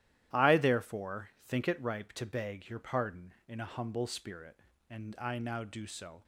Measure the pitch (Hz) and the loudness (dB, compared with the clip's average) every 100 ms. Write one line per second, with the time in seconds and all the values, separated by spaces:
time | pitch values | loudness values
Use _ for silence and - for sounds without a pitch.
0 | _ _ _ 120 139 160 139 120 - 110 | _ _ _ 6 8 10 8 4 2 -6
1 | 95 101 101 _ - 127 143 170 120 107 | -6 -8 -10 _ -2 0 2 0 -2 -4
2 | 104 - 110 120 104 101 - 117 - 131 | -8 -8 -4 -4 -4 -6 -10 -10 -2 0
3 | 110 90 90 - - 113 110 - 117 110 | 0 -6 -16 -18 -12 -8 -6 -4 -4 -2
4 | 120 - - 87 80 - _ _ _ 110 | -2 -4 -8 -12 -14 -18 _ _ _ -10
5 | 107 107 120 123 117 117 110 113 107 - | -10 -6 -4 -4 -4 -4 -6 -10 -10 -10
6 | 90 82 | -12 -14